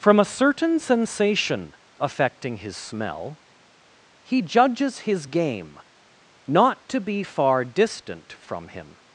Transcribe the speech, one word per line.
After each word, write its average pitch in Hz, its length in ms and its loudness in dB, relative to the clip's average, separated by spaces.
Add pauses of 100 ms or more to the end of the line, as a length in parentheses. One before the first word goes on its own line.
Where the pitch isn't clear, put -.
From 208 180 8
a 202 60 4
certain 311 540 2
sensation 208 960 0 (240)
affecting 127 580 -2
his 95 180 -10
smell, 107 680 -8 (800)
he 254 180 0
judges 240 600 2 (100)
his 185 160 -2
game 123 560 -4 (680)
not 196 440 2
to 262 100 -2
be 202 240 -4
far 131 400 0
distant 120 680 -6
from 85 340 -12
him. 76 300 -16 (160)